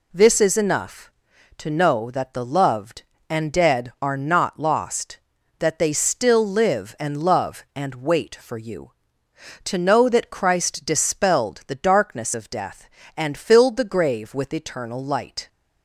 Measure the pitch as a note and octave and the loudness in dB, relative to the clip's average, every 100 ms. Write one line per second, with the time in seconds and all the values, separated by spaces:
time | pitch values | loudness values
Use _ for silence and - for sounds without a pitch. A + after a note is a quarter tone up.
0 | _ E3+ A3 - G3 A3 G3+ C#3 F#2 - | _ 4 4 6 2 2 0 -2 -4 -18
1 | - _ _ _ _ - D#3+ D3+ F3 A#2+ | -20 _ _ _ _ -12 -6 2 2 2
2 | A#2 C3 C3 B2+ B2 E3 F3+ A2 G#2 - | -2 -6 -6 -6 -2 2 2 2 -6 -20
3 | _ _ _ D#3+ D#3 E3+ E3+ B2 B2 _ | _ _ _ -4 -2 2 2 2 -4 _
4 | C#3 C#3 C#3 E3+ C#3 - D#3 C3+ F2+ - | -6 -4 0 0 0 -2 -2 -2 -4 -10
5 | - - _ _ _ _ D#3+ - D#3+ D3 | -10 -16 _ _ _ _ -4 0 -2 0
6 | - - B3 A3+ G#3+ G3 A3 B2 G2 - | -4 0 2 2 2 0 0 -2 -6 -10
7 | D3 D3 F3 E3 F#2 - _ - C#3 B2+ | -8 -4 2 2 0 -10 _ -10 -10 -8
8 | C3+ E3 G#2+ - - A#2 A2+ F#2 C#2 _ | -2 -2 -2 -16 -14 -12 -12 -14 -16 _
9 | _ _ _ _ - - - F#3 F3 A3 | _ _ _ _ -20 -16 -6 -2 4 4
10 | B3 A#3 - - F#3 F3+ - - - D3+ | 4 2 -2 -2 0 0 -2 -6 -4 -2
11 | - - G3 D#3 G#2+ D2 - C#3 F#3 G3 | -2 0 2 2 0 -8 -12 -4 2 2
12 | G3+ B2 A2 A#2 - A2+ G2 - _ _ | 2 -6 -8 -8 -8 -10 -10 -12 _ _
13 | - - D#3 C#3 - A3+ B3+ A3 G#3 F#3 | -16 -8 -6 -6 4 6 6 0 -4 0
14 | D#3 A2+ A2 C3+ C3+ D#3+ - C3 A#2 B2 | 0 -2 -6 -8 -6 -8 -8 -12 -10 -10
15 | C3+ C3+ G2+ - - _ _ _ | -4 -6 -6 -16 -18 _ _ _